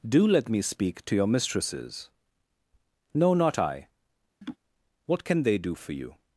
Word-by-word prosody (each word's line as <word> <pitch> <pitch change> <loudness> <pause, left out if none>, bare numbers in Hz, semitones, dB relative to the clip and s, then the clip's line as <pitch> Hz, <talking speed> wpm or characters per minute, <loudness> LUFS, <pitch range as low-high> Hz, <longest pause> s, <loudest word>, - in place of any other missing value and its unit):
"Do 155 - +6
let 180 - +3
me 105 -3 0
speak 95 -3 -3
to - - -1
your 100 -1 +2
mistresses." 115 - -2 1.0
"No, 175 +4 +4
not 165 -3 +2
I. 70 0 -3 1.2
What 175 +3 -2
can 170 -3 +1
they 110 -6 +2
do 85 -2 -5
for 80 - -12
you? 65 -3 -10
110 Hz, 150 wpm, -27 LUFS, -, 1.2 s, Do